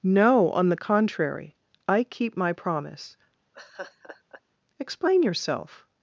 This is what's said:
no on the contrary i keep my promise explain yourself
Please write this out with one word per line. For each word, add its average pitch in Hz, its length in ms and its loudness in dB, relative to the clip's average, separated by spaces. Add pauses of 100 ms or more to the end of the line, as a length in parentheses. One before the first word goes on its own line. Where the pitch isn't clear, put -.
no 196 460 4
on 185 200 2
the 170 80 0
contrary 156 760 -2 (320)
i 208 160 0
keep 240 320 -8
my 175 180 -2
promise 151 680 -8 (1600)
explain 359 440 0
yourself 156 640 -4 (160)